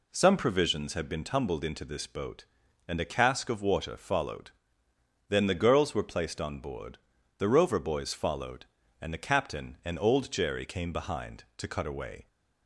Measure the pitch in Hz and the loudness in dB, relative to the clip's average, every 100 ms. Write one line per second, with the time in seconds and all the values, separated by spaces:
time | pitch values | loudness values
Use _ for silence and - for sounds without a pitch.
0 | _ - 180 202 135 92 85 78 73 87 | _ 4 6 6 2 4 2 2 -2 -6
1 | 71 80 76 139 113 80 80 78 69 73 | -4 -6 -2 -2 0 -2 -2 -6 -8 -8
2 | - 76 65 50 - _ _ _ - 82 | -8 -8 -8 -10 -20 _ _ _ -6 -4
3 | 82 - 120 135 - 110 101 90 - 57 | -2 4 4 4 -4 -2 2 2 0 -12
4 | - 90 67 50 - _ _ _ _ _ | -2 0 0 -8 -14 _ _ _ _ _
5 | _ _ _ 101 101 87 107 139 147 107 | _ _ _ 2 2 4 6 6 4 -2
6 | - 95 82 - 76 73 69 60 52 - | -2 -4 -4 -4 -6 -6 -10 -10 -12 -16
7 | _ _ _ _ 101 135 180 98 76 73 | _ _ _ _ 4 6 6 2 0 -2
8 | 69 - 87 71 64 64 - _ _ _ | -4 -2 -2 -2 -6 -10 -20 _ _ _
9 | 80 80 - 139 - 76 64 62 87 82 | -10 -8 0 0 0 -10 -10 -10 -8 0
10 | 107 139 127 - 80 65 65 92 87 80 | 4 4 0 -2 0 -2 -6 -6 -4 -4
11 | - 78 58 57 - - - - 76 69 | -4 -6 -8 -14 -20 -12 -8 -6 -4 -6
12 | 62 - - _ _ _ | -8 -12 -20 _ _ _